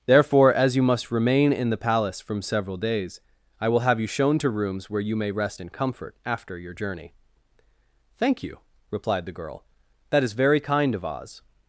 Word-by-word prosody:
Therefore, 135 0 +7
as 130 0 +3
you 135 - +4
must 125 -3 +1
remain 130 +5 +4
in 125 -3 -2
the 110 - -1
Palace 115 -3 -1
from 105 -2 -6
several 100 -2 -3
days, 105 -3 -4 0.4
I 110 - 0
will 120 +1 +3
have 125 -2 +3
you 110 - -2
shown 140 +6 +2
to 145 -2 +1
rooms 100 -4 -4
where 105 0 -2
you 105 +2 -3
may 105 -2 -2
rest 100 -1 -4
in 85 -2 -12
comfort 130 +2 -6
after 90 - -5
your 90 0 -13
journey." 95 -2 -8 1.0
"Thank - - +1
you," - - -11 0.3
replied - - -3
the - - -9
girl; - - -12 0.5
"that 145 -2 +4
is 115 -4 -3
very 140 +5 +4
kind 145 -4 +1
of 95 - -10
Oz." - - -9
115 Hz, 195 wpm, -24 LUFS, 105-130 Hz, 1.0 s, Therefore